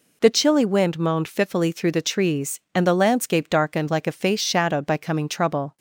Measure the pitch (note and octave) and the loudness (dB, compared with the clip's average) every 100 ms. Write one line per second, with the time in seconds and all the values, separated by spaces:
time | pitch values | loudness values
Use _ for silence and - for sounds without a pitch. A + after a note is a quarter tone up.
0 | _ _ A3+ - D4 D4+ A3 G3 F3+ D#3+ | _ _ 2 4 2 2 2 2 0 0
1 | E3 D#3+ D#3+ - G3+ F3+ E3+ E3 E3+ E3 | -2 -2 -2 -2 -2 0 -2 0 -2 -2
2 | - - F#3 D3 C#3 - _ F3+ F3+ F3+ | -4 -2 -2 -2 -6 -10 _ 0 2 4
3 | G3 B3 - E3+ - D#3+ D3+ D#3+ D3+ D#3+ | 2 2 0 -2 0 0 0 -2 -2 -2
4 | E3 - F#3+ G#3+ - F#3 E3+ D3 D3 D3+ | -4 -2 -2 -2 -2 0 0 -2 -2 -4
5 | - D#3 D3+ - E3+ D3+ C#3+ _ | -2 -4 -4 -2 -2 -2 -6 _